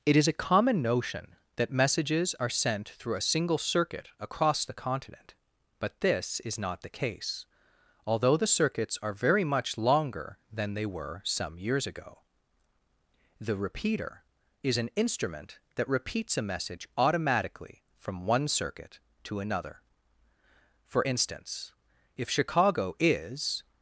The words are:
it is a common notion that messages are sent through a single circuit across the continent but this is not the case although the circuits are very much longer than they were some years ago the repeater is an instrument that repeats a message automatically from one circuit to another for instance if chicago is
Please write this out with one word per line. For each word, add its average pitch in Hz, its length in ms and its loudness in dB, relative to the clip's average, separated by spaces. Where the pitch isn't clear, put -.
it 147 140 6
is 151 100 6
a - 160 -2
common 214 380 4
notion 120 540 -2
that 120 140 0
messages 147 680 2
are 120 100 -2
sent 107 400 -2
through - 260 -4
a 95 60 -4
single 160 380 0
circuit - 500 -2
across - 460 0
the 131 80 -12
continent - 600 -6
but - 220 -6
this 131 420 0
is 90 140 -6
not 92 240 -4
the 101 80 -12
case - 560 -6
although 117 320 4
the 214 80 2
circuits - 560 0
are 107 100 -4
very 160 320 2
much 143 320 -2
longer 120 640 0
than 107 220 -4
they 104 140 -2
were 85 400 -6
some 82 320 -4
years 120 280 -2
ago - 340 -12
the 107 160 0
repeater - 680 -4
is 123 140 2
an 117 180 -2
instrument 98 600 -4
that 120 120 0
repeats 139 500 -2
a 127 40 -2
message 92 540 -6
automatically 135 880 0
from 90 280 -8
one 127 220 2
circuit - 520 -4
to 104 160 -4
another 92 420 -4
for - 180 2
instance - 720 -4
if - 140 -6
chicago 156 680 4
is 127 640 0